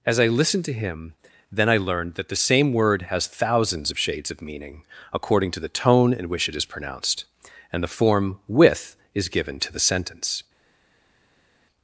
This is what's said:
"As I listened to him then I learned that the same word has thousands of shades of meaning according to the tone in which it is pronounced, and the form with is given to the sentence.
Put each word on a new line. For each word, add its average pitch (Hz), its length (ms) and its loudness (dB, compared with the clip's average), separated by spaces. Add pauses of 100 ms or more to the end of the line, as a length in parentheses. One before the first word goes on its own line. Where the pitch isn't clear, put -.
"As 117 140 2
I 117 80 6
listened 156 380 0
to 143 80 -6
him 82 420 -8 (360)
then 107 160 2
I 113 100 4
learned 87 380 -2
that - 140 -8
the 101 60 -6
same 135 380 2
word 107 300 2
has 90 240 -4
thousands 110 640 -2
of - 100 -6
shades 76 320 -4
of 73 100 -10
meaning 73 420 -12 (300)
according 98 400 0
to 78 80 -8
the 78 80 -8
tone 123 440 4
in 90 160 -6
which 85 180 -4
it 78 80 -8
is 73 100 -4
pronounced, - 600 -8 (480)
and 85 100 -2
the 87 60 -4
form 101 600 2
with 110 480 4 (180)
is 95 160 -2
given 73 300 -4
to - 120 -6
the 78 80 -10
sentence. - 640 -4 (1400)